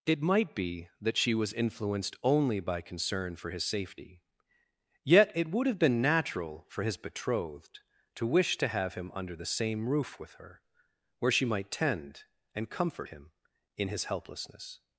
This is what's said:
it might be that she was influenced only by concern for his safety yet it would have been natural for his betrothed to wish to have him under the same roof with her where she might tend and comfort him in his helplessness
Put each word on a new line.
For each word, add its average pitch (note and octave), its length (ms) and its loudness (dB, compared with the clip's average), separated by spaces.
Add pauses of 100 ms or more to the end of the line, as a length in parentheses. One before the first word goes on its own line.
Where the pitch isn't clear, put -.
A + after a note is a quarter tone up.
it D#3 160 2
might F#3 340 4
be F2 340 -2 (100)
that A2 180 0
she A#2+ 180 2
was A2 180 0
influenced G#2+ 680 -2
only C3+ 360 4
by F2 220 -2
concern F2+ 540 -4
for E2+ 160 -8
his F2 120 -6
safety F#2 640 -6 (800)
yet F#3 320 8
it E3 160 -2
would A#3+ 160 0
have A3+ 100 0
been B2+ 240 4
natural G#2+ 680 0
for - 140 -4
his G#2 120 0
betrothed - 880 -4 (340)
to A#2 100 -2
wish D#3 340 2
to B2+ 100 0
have G2 260 -2
him F2+ 180 -6
under F#2 220 -6
the E2 100 -10
same A2 440 -2
roof C#3+ 280 -2
with - 180 -14
her - 260 -18 (580)
where B2 140 2
she - 120 2
might G2+ 240 0
tend E2+ 540 -2 (320)
and G#2+ 140 -4
comfort - 400 -4
him D2 260 -16 (460)
in G2+ 100 -2
his G2 160 -4
helplessness - 760 -10 (180)